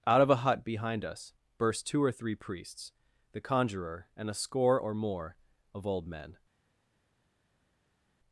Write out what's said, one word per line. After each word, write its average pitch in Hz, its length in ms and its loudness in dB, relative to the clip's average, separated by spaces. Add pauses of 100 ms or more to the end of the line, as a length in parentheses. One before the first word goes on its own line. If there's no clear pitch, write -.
Out 120 140 8
of 139 100 6
a 135 60 8
hut 120 260 0
behind 110 420 -4
us - 280 -12 (260)
burst 113 260 0
two 147 180 2
or 131 80 4
three 113 240 -4
priests, - 600 -10 (400)
the 104 80 -8
conjurer, 95 760 -2
and 107 140 -6
a 104 40 -6
score 127 460 2
or 107 140 -4
more 95 420 -4 (380)
of 98 120 -10
old 92 220 -2
men. 78 320 -12 (1900)